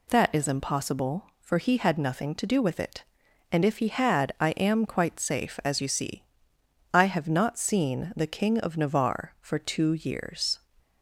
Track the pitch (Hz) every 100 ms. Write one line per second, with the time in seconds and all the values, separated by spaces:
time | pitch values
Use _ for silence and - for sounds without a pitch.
0 | - 240 196 151 147 135 - 143 - 135
1 | 131 165 - _ - 175 247 247 185 165
2 | 139 127 143 156 202 269 208 - - -
3 | - _ _ _ _ 170 196 - 220 -
4 | 254 160 135 - 160 - 196 220 220 -
5 | 170 - - 143 - - 143 143 139 -
6 | - - _ _ _ _ _ _ _ 175
7 | 190 180 156 160 233 - - 208 143 127
8 | 165 160 156 - 202 226 - 160 147 143
9 | 123 - - _ - 151 - - 156 160
10 | 139 - - - - - _ _ _ _